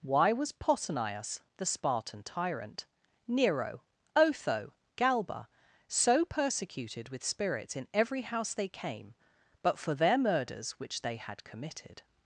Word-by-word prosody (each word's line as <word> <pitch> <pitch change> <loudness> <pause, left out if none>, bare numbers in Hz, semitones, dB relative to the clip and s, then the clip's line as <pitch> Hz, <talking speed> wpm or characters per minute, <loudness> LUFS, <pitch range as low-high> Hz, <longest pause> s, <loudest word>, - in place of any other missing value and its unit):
Why 140 +9 +5
was 290 +5 -2
Pausanias 115 - -1 0.2
the 190 - -5
Spartan 110 - -1
tyrant, 175 - -5 0.4
Nero, 245 +1 +1 0.3
Otho, 310 -1 +4 0.2
Galba, 245 -5 +1 0.4
so 255 +7 +5
persecuted 165 - -3
with 130 -1 -10
spirits 200 -7 -2
in 130 -2 -7
every 230 +5 +2
house 230 -2 -3
they 205 -2 -2
came, 115 - -9 0.5
but - - +3
for 155 - -2
their 165 - +5
murders 210 - 0
which - - -5
they 115 -1 -4
had - - -11
committed? - - -12
195 Hz, 125 wpm, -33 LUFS, -, 0.5 s, Why